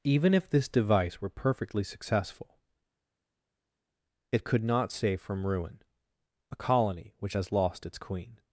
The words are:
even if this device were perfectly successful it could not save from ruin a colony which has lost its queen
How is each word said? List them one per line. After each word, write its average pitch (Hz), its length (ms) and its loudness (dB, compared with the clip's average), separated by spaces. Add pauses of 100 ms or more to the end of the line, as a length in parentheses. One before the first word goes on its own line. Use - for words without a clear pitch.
even 143 300 4
if 190 160 2
this 143 180 2
device 104 540 2
were 98 80 -6
perfectly - 540 -2
successful - 720 -4 (1700)
it 117 120 0
could 113 200 0
not 117 300 0
save 98 300 -2
from 95 240 -6
ruin 92 360 -4 (680)
a - 40 -12
colony 110 640 -2
which 101 160 -6
has 95 200 -2
lost 95 340 0
its - 140 -12
queen 95 420 -10 (140)